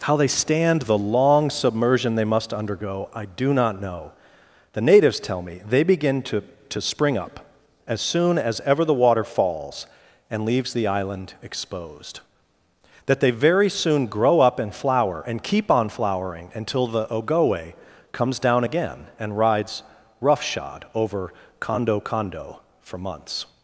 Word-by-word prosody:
How 150 +1 +3
they 145 -2 +4
stand 160 +4 +2
the 110 -3 +2
long 135 +8 +4
submersion 120 -3 +1
they 110 -1 +1
must 110 +1 -1
undergo 105 -2 -6
I 115 -2 -9
do 125 +9 -1
not 115 -7 +1
know; 90 -5 -10 0.6
the - - -5
natives - - +7
tell 90 -1 -6
me 90 0 -13
they 130 +5 +4
begin 145 -7 +2
to 110 -5 -3 0.3
to - - -5
spring 145 -6 0
up 90 - -13 0.4
as - - -3
soon 175 0 +2
as 115 -2 -2
ever 140 +4 +2
the 155 -2 +2
water 120 -3 +4
falls - - -3 0.5
and 110 -1 -4
leaves 125 +3 -1
the 115 -3 -1
island 100 -1 -4
exposed; - - -10 0.8
that 135 0 +2
they 135 - +4
very 165 - +4
soon 155 -9 +1
grow 110 +10 +3
up 125 - +5
and 105 -2 -5
flower, 130 -1 0
and 115 -1 -6
keep 210 +1 0
on 115 -4 +4
flowering 95 -4 -5
until 120 +3 -2
the 115 -2 -3
Ogowe 110 - -1 0.4
comes 120 +1 -2
down 120 -1 +2
again 160 +8 -4
and 105 -2 -7
rides 110 -1 +1 0.4
roughshod - - -1
over 100 -5 -4 0.3
Kondo 110 -4 -1
Kondo 100 -7 -6 0.2
for - - -13
months. 95 0 -7
115 Hz, 155 wpm, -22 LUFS, 105-135 Hz, 0.8 s, natives